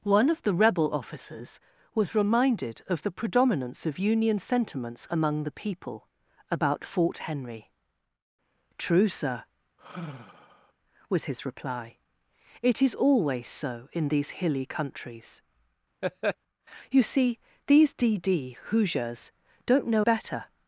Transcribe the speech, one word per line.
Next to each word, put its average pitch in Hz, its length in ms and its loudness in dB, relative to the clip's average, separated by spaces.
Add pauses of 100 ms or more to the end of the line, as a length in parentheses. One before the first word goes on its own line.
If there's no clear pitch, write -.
One 208 280 4
of 320 100 -2
the 196 140 0
Rebel 175 400 4
officers - 640 -10 (340)
was 208 220 0
reminded 214 720 2
of 175 160 -2
the 196 80 -2
predominance 185 760 0
of 156 140 -2
Union 220 400 2
sentiments 123 720 -4
among 151 320 0
the 147 80 -4
people - 560 -8 (420)
about 147 340 -2
Fort - 460 -2
Henry. 123 400 -8 (1080)
"True, 185 280 4
sir," 127 360 -4 (1700)
was - 160 0
his - 200 -6
reply. 123 520 -8 (680)
"It 240 180 2
is 269 140 2
always 160 540 2
so 123 420 -8
in 160 160 -2
these 143 320 -2
hilly 139 260 -2
countries. 139 760 -10 (1500)
You 262 120 6
see, 247 360 2 (280)
these 294 260 8
d 226 240 2
d 151 400 0 (140)
Hoosiers 139 600 0 (360)
don't 247 220 2
know 220 180 2
better. 214 480 0 (200)